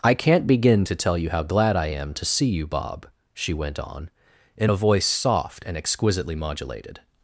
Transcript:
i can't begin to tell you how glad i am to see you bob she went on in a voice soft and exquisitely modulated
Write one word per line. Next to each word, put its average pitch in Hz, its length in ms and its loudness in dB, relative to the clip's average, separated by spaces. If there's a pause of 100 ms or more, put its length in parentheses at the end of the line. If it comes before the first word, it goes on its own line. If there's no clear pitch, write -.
i 127 120 4
can't 160 340 2
begin 117 380 6
to 90 120 -2
tell 87 220 0
you 82 120 -2
how 82 120 -2
glad 98 340 2
i 78 120 0
am 71 260 -6
to - 120 -8
see - 200 0
you 82 220 -2
bob 71 400 -6 (260)
she - 180 -6
went 76 280 -4
on 78 300 -12 (460)
in 110 140 2
a 104 80 4
voice 101 320 4
soft - 580 -2
and 82 120 -8
exquisitely 87 580 -2
modulated 71 640 -8 (240)